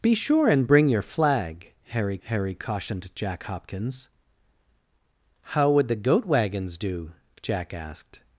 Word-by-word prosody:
"Be 230 Hz, 0 st, +4 dB
sure 300 Hz, +7 st, +3 dB
and 135 Hz, -3 st, +5 dB
bring 145 Hz, +2 st, +7 dB
your 110 Hz, -5 st, +2 dB
flag," 120 Hz, -, -1 dB, 0.2 s
Harry 100 Hz, -4 st, -2 dB
Harry 100 Hz, -4 st, -3 dB
cautioned 95 Hz, -1 st, -7 dB
Jack 95 Hz, -4 st, -6 dB
Hopkins. 130 Hz, +6 st, -8 dB, 1.3 s
"How 145 Hz, -1 st, +2 dB
would 145 Hz, -4 st, +4 dB
the 120 Hz, -, +1 dB
goat 130 Hz, -, +2 dB
wagons 100 Hz, -, 0 dB
do?" 85 Hz, -4 st, -6 dB, 0.3 s
Jack -, -, -4 dB
asked. 80 Hz, -3 st, -12 dB
110 Hz, 135 wpm, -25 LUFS, 95-145 Hz, 1.3 s, bring